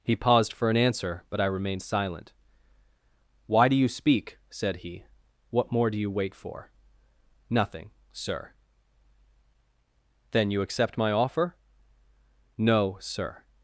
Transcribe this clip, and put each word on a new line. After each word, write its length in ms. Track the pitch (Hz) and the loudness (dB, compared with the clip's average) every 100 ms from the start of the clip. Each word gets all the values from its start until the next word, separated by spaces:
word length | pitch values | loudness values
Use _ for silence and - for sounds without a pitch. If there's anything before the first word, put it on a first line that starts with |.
He 120 | - | -2
paused 380 | 117 127 120 110 | 0 4 4 4
for 160 | - 117 | -2 0
an 80 | 113 | 2
answer, 460 | 123 117 92 87 - | 2 0 -6 -8 -8
but 100 | 101 | -2
I 60 | |
remained 380 | 98 95 98 95 | -2 -2 -4 -6
silent. 500 | - 104 98 85 - _ _ _ _ _ _ _ _ _ _ _ - | -4 -4 -4 -8 -14 _ _ _ _ _ _ _ _ _ _ _ 0
"Why 220 | 107 127 | 4 6
do 80 | 135 | 4
you 120 | 127 | 2
speak?" 500 | - 151 123 - - _ | 2 2 2 0 -20 _
said 280 | - 101 90 | -6 -6 -6
he. 260 | 87 87 - _ _ _ _ | -12 -14 -18 _ _ _ _
"What 220 | 117 - | -2 0
more 180 | 117 117 | 0 0
do 80 | 104 | 0
you 120 | 104 | -4
wait 240 | 101 98 | -2 -4
for?" 380 | - - - - _ _ _ _ _ _ _ _ | -6 -14 -14 -18 _ _ _ _ _ _ _ _
"Nothing, 420 | 120 104 80 85 _ _ | 0 0 -4 -16 _ _
sir." 420 | - - 87 - _ _ _ _ _ _ _ _ _ _ _ _ _ _ _ _ _ _ | -12 -8 -8 -10 _ _ _ _ _ _ _ _ _ _ _ _ _ _ _ _ _ _
"Then 180 | 117 104 | 0 0
you 100 | 101 | 0
accept 360 | 98 - 113 - | -2 -2 -2 0
my 140 | 110 | 0
offer?" 440 | 104 127 - 175 _ _ _ _ _ _ _ _ _ _ - | 2 0 0 -4 _ _ _ _ _ _ _ _ _ _ -2
"No, 400 | 110 110 98 98 | 2 4 2 -4
sir." 440 | - - 82 - _ _ | -12 -8 -8 -10 _ _